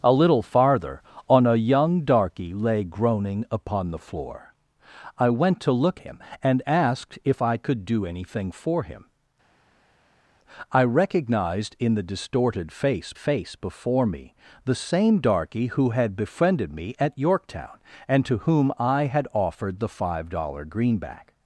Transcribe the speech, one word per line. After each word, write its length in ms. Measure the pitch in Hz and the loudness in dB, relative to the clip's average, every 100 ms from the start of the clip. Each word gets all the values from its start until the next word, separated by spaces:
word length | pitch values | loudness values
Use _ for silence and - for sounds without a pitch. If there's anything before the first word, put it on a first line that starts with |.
A 100 | 123 | 6
little 280 | 131 170 135 | 6 4 4
farther 640 | - 123 135 127 69 - - - - | 2 2 4 2 -2 -12 -18 -20 4
on 160 | 131 | 6
a 100 | 120 | 6
young 480 | 117 113 135 156 175 | 4 4 2 4 0
darkie 520 | 143 120 92 - 87 | 2 2 2 -4 -10
lay 280 | 98 113 107 | -4 0 0
groaning 640 | 92 92 117 107 101 101 117 | -2 -2 0 0 -2 -4 -4
upon 400 | 113 - 101 90 | -6 -4 -4 -4
the 80 | 82 | -8
floor. 560 | - 82 65 - - _ _ _ - - - - | -10 -10 -10 -14 -20 _ _ _ -20 -20 -20 0
I 100 | 123 | 2
went 320 | 120 180 180 | 2 0 0
to 100 | - | 0
look 300 | 123 165 - | 2 0 -2
him, 220 | - - - - | -18 -18 -18 -2
and 200 | 131 127 139 | 0 2 2
asked 520 | 160 135 127 - - 139 | 2 2 -2 -8 -4 -2
if 160 | 131 | 0
I 160 | 117 117 | 0 -2
could 260 | - 123 | -2 -4
do 220 | 92 113 90 | -2 -2 -2
anything 440 | 87 92 107 95 | -6 -8 -6 -6
for 340 | - - 165 | -6 -4 -4
him. 260 | - - - _ _ _ _ _ _ _ _ _ _ _ _ _ _ - - | -4 -14 -20 _ _ _ _ _ _ _ _ _ _ _ _ _ _ -20 0
I 120 | 131 | 2
recognized 920 | 127 131 196 185 117 113 87 92 107 - | 4 2 2 0 0 0 0 -2 -6 -2
in 160 | 117 | 0
the 80 | 107 | 0
distorted 680 | 90 95 - 127 120 107 82 | -2 -8 -4 0 0 -2 -8
face 420 | - 139 101 - - | -4 -2 -2 -6 -6
face 400 | - 139 85 | -2 -2 -4
before 520 | - 95 - 120 127 202 | -10 -12 -6 -2 0 0
me 280 | 73 65 _ - - | -2 -12 _ -20 -8
the 100 | - | -4
same 460 | 127 - 170 220 208 | -4 -2 2 4 4
darkie 500 | 127 92 80 107 120 | 4 2 -2 -4 -4
who 200 | - 131 | 0 0
had 240 | 117 117 | 0 -2
befriended 580 | 95 107 - 175 170 87 | -2 -8 0 0 0 -4
me 220 | 78 87 - | -8 -10 -4
at 180 | 147 - | -4 -2
Yorktown, 600 | 147 190 - - - - _ - - | -2 -2 -4 -14 -14 -18 _ -20 0
and 180 | 135 | 0
to 140 | 131 120 | 2 0
whom 340 | - 160 139 - | 2 2 2 0
I 280 | 120 139 147 | -2 0 0
had 200 | 147 131 | -2 -2
offered 480 | 107 92 - 98 92 | -2 -2 -4 -8 -6
the 80 | 110 | -8
five 400 | - 90 82 82 | -4 -4 -4 -6
dollar 360 | 87 78 71 | -6 -6 -8
greenback. 680 | 76 101 120 107 76 - - _ | -8 -2 0 0 -4 -14 -20 _